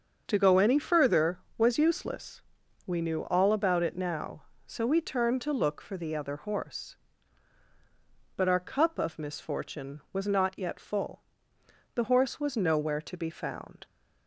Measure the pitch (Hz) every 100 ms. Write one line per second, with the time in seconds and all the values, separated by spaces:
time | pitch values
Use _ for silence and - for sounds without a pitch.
0 | _ _ - 202 196 185 214 277 - 339
1 | 254 170 160 180 - - 233 233 320 -
2 | - - - - _ _ _ _ - 175
3 | 165 160 - 180 196 214 190 175 175 -
4 | 185 156 - 151 - - - - 233 320
5 | - 262 233 247 294 277 151 - - 185
6 | 160 151 143 143 - 208 147 - - -
7 | _ _ _ _ _ _ _ _ _ _
8 | _ - _ - 185 180 - - 320 -
9 | 165 - 151 - - 139 147 147 135 143
10 | _ 190 196 196 185 - 180 - - 208
11 | 170 - _ _ _ _ _ _ _ -
12 | 226 254 262 - 294 240 175 156 151 151
13 | - 165 165 - 151 - - - - _
14 | _ _